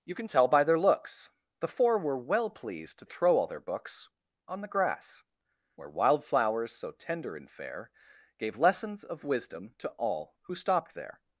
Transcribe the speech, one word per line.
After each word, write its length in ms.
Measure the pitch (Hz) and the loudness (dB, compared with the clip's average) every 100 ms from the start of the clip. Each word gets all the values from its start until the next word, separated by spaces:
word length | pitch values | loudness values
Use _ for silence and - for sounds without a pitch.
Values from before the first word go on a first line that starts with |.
You 120 | - | -8
can 120 | 175 226 | -8 2
tell 200 | 135 127 | 4 6
by 160 | 143 | 6
their 160 | 147 165 | 6 6
looks, 500 | 190 - - - - _ _ _ | 6 4 0 -14 -14 _ _ _
The 80 | 165 | -8
four 320 | - 240 220 | 2 2 4
were 180 | 151 135 | 0 -4
well 320 | 123 214 220 | 0 -2 -2
pleased 480 | - 113 82 80 - | -6 -8 -6 -10 -14
to 60 | |
throw 320 | - - 175 151 | -18 2 4 4
all 100 | 82 | 2
their 120 | - | -4
books 500 | - 95 - - - _ _ _ - | -6 -6 -6 -14 -14 _ _ _ -12
On 140 | 190 | -12
the 60 | 202 | -4
grass, 560 | 196 175 - - - _ _ _ _ _ | 0 0 0 -10 -16 _ _ _ _ _
where 140 | - 73 | -18 -10
wild 340 | 76 117 147 | 2 4 2
flowers 480 | - 139 110 113 117 | 2 2 2 0 -6
so 200 | - 82 | -8 -10
tender 440 | - - 170 127 | -10 -8 -6 -6
and 140 | 78 67 | -10 -14
fair, 420 | - 67 73 117 _ _ _ _ _ | -14 -12 -12 -14 _ _ _ _ _
Gave 180 | 110 104 | -8 2
lessons 460 | 165 190 214 202 | 2 2 -8 -12
of 200 | - 170 | -12 -10
wisdom 520 | 147 127 - 85 101 _ | -2 -2 -2 -12 -14 _
to 120 | - | -10
all 460 | - 117 80 76 _ - | -4 -4 -4 -8 _ -12
who 80 | |
stopped 400 | 180 - 180 - | -6 0 0 -2
there. 260 | - - - _ _ | -14 -14 -16 _ _